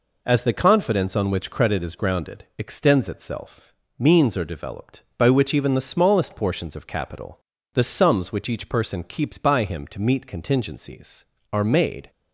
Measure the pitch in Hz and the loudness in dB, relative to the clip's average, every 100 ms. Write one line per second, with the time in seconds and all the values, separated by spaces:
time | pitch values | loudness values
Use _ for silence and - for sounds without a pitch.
0 | _ _ - 123 123 107 180 214 - 104 | _ _ 0 2 2 2 4 4 2 0
1 | 95 104 98 95 - - 117 101 85 - | 0 0 0 0 -4 0 0 2 -2 -4
2 | 98 92 - - - - - - 143 143 | -2 -2 -4 -12 -18 -12 -12 0 4 4
3 | 92 78 - 71 - - _ _ _ _ | 2 -10 -8 -10 -10 -20 _ _ _ _
4 | 131 175 131 98 80 78 67 55 - - | 4 6 4 0 -6 -6 -8 -10 -16 -20
5 | _ - 120 131 135 143 139 131 - - | _ 2 4 4 2 0 0 0 -2 0
6 | 180 202 - - 101 82 82 76 - 85 | 2 2 0 -4 -4 -4 -8 -12 -8 -8
7 | 65 - 50 - _ _ _ - 120 - | -8 -10 -14 -16 _ _ _ -2 -2 2
8 | 180 104 87 104 - 117 - 120 110 90 | 4 4 -2 -6 -4 -8 -4 -4 -2 -6
9 | - - 139 - 143 139 95 82 71 95 | -8 -6 -6 -2 0 0 -2 -6 -8 -4
10 | 107 131 - 85 - 135 113 64 - - | 0 -2 -4 -10 -2 -2 -2 -12 -16 -18
11 | - - _ _ _ 104 104 151 117 - | -18 -20 _ _ _ -2 2 2 0 -4
12 | - _ _ | -16 _ _